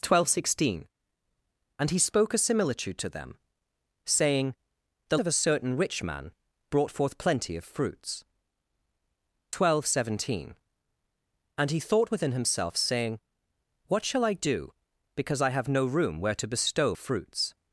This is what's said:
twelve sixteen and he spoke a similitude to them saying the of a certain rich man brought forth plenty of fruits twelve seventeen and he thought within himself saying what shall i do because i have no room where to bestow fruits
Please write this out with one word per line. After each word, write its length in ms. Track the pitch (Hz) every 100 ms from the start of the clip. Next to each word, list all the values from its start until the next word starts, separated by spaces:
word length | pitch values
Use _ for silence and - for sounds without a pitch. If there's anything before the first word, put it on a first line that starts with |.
twelve 260 | - 175 170
sixteen 600 | - - - 143 82 - _ _ _ _ _ _ _ _ -
and 140 | 147
he 80 | 180
spoke 340 | - 214 214
a 60 | 226
similitude 580 | - 220 170 117 - 87
to 120 | 92
them 280 | 78 65 - _ _ _ _ _ _
saying 520 | - - 151 139 135 - _ _ _ _ _
the 100 | 156
of 60 |
a 120 | 175 -
certain 400 | 165 151 127 127
rich 260 | 185 -
man 280 | 87 71 69 _ _ _ _
brought 220 | 143 147
forth 260 | - 139 -
plenty 400 | 185 135 - 82
of 80 |
fruits 580 | - - 117 - - - _ _ _ _ _ _ _ _ _ _ _ _ _
twelve 360 | - 180 151 -
seventeen 680 | 139 117 107 - 101 60 - _ _ _ _ _ _ _ _ _ -
and 140 | 143
he 80 | 160
thought 320 | - 214 233
within 220 | 214 147
himself 440 | 127 117 - 85 -
saying 420 | - 120 117 110 _ _ _ _ _ _ _
what 180 | 208
shall 180 | - 262
i 120 | 226
do 380 | 185 151 104 69 _ _ _ _
because 260 | - - 139
i 80 | 135
have 180 | 135 123
no 200 | 135 131
room 340 | 147 135 78
where 140 | 101
to 120 | 104 113
bestow 480 | 117 - - 139
fruits 600 | 85 - 113 - - - _ _